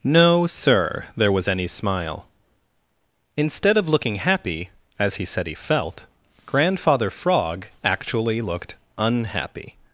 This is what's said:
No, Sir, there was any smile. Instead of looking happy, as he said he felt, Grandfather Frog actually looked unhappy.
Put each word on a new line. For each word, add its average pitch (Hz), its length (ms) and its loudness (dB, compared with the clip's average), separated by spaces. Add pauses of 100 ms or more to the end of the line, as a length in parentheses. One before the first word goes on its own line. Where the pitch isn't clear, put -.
No, 170 440 6
Sir, 101 580 2 (100)
there 104 160 2
was 95 160 0
any 92 200 -2
smile. 90 580 -4 (1120)
Instead 196 400 2
of 196 100 0
looking 143 280 0
happy, 95 560 -2 (260)
as 101 180 0
he 92 100 -4
said 87 200 -4
he 78 80 -8
felt, - 520 -4 (400)
Grandfather 143 640 2
Frog 98 580 -2 (160)
actually 113 580 -2
looked 95 340 -6 (220)
unhappy. 110 760 -4 (180)